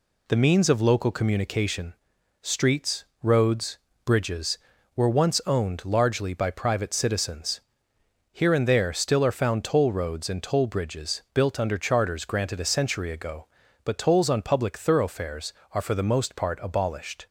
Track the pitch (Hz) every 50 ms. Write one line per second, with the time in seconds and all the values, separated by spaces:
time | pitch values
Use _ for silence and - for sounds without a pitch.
0 | _ _ _ _ _ _ - 113 127 147 170 196 180 160 139 110 110 117 120 120
1 | - 120 - - 117 110 104 98 98 - - 110 107 98 - - 85 85 - _
2 | _ _ _ _ _ _ _ _ - - - - 139 131 135 147 - - - -
3 | - _ _ _ - 113 117 113 113 113 113 113 - - - _ _ _ _ _
4 | _ - 117 110 98 - 87 82 82 - - - _ _ _ _ _ _ _ -
5 | 120 120 117 139 165 170 - - - - 139 127 107 95 90 87 - 95 101 113
6 | 120 123 110 - 101 92 92 - 95 92 - - - 120 110 98 104 - - -
7 | - 117 110 95 - - 82 78 82 - - - _ _ _ _ _ _ _ _
8 | _ _ _ _ _ _ _ - 165 170 165 147 127 120 127 117 95 87 80 -
9 | - - 143 139 139 127 - - 131 120 113 110 - - - 151 147 127 98 92
10 | 87 82 82 82 - - 92 90 - - - 139 135 113 - 101 85 80 - 80
11 | 78 - - - _ _ _ 131 135 139 - - 113 110 107 95 - - 127 120
12 | 110 95 85 80 - - - 101 98 90 - 90 87 - - 143 139 127 - 104
13 | 90 85 82 80 - 80 78 78 - _ _ _ _ _ _ _ _ - 107 -
14 | - 160 170 185 170 143 135 110 - - 143 131 120 98 - - - - 160 151
15 | 107 87 - - 90 76 73 78 - - _ _ _ _ - 104 - - 110 98
16 | 98 104 117 135 127 - - - 101 90 85 - 95 95 87 98 95 90 76 71
17 | - - - - - _